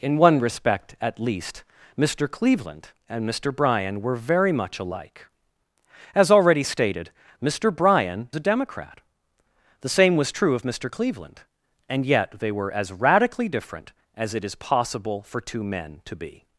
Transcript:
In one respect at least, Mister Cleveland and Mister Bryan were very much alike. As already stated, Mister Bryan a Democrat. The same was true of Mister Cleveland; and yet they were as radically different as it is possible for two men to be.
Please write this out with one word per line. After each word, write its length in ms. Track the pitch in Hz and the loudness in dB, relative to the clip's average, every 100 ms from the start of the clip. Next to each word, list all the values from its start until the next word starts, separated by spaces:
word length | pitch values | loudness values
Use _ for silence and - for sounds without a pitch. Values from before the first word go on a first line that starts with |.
In 160 | 139 151 | -2 6
one 220 | 170 147 | 6 6
respect 560 | 117 - 120 98 - - | 0 0 0 0 -4 -6
at 200 | 113 - | -6 -4
least, 440 | 120 92 - - _ _ - | -4 -4 -8 -14 _ _ -14
Mister 320 | - 147 - 147 | -2 -2 0 -6
Cleveland 640 | - 247 254 92 76 - _ _ | 0 0 0 -2 -14 -20 _ _
and 160 | 113 | -6
Mister 280 | 110 113 143 | -4 -4 -6
Bryan 500 | 131 143 113 95 101 | 0 2 2 -2 -4
were 140 | 117 | -4
very 360 | 123 117 175 196 | -6 0 0 2
much 280 | 143 92 - | 0 -4 -8
alike. 480 | 92 92 76 - - _ _ _ _ _ _ - - | -8 -8 -14 -20 -20 _ _ _ _ _ _ -20 -4
As 160 | 196 190 | 2 6
already 320 | 208 175 151 | 8 8 4
stated, 480 | 135 - 110 90 80 _ _ _ | 0 0 -2 -2 -10 _ _ _
Mister 300 | 135 - 220 | -4 0 -2
Bryan 640 | 160 185 185 95 90 120 | 2 4 4 2 -6 -8
a 60 | 156 | -4
Democrat. 580 | 170 226 269 - 73 - _ _ _ _ _ _ _ _ | -2 -2 -4 -10 -14 -20 _ _ _ _ _ _ _ _
The 140 | 131 | -2
same 220 | - 185 170 | 4 6 6
was 160 | 139 | 0
true 220 | - 185 | 0 0
of 100 | 123 | 2
Mister 240 | 127 - 127 | -2 -6 -10
Cleveland; 540 | - 247 139 73 - _ _ _ _ _ | -4 -6 -6 -14 -20 _ _ _ _ _
and 180 | 135 | -4
yet 360 | 131 135 95 107 | 2 2 0 -4
they 100 | 110 | -6
were 180 | 104 98 | -4 -4
as 220 | 104 95 | -4 -6
radically 560 | 92 131 190 240 - 226 | 0 4 4 2 -2 -4
different 460 | 123 - 85 - _ _ | -4 -6 -14 -16 _ _
as 220 | - 110 | -8 -6
it 80 | 110 | -4
is 120 | 98 | -6
possible 680 | - - 127 120 117 107 101 | -10 0 0 0 -6 -6 -8
for 160 | - 120 | -8 -10
two 240 | - 117 | -8 -6
men 380 | 101 95 78 76 | -4 -6 -8 -14
to 100 | - | -16
be. 300 | 80 80 - _ | -12 -12 -16 _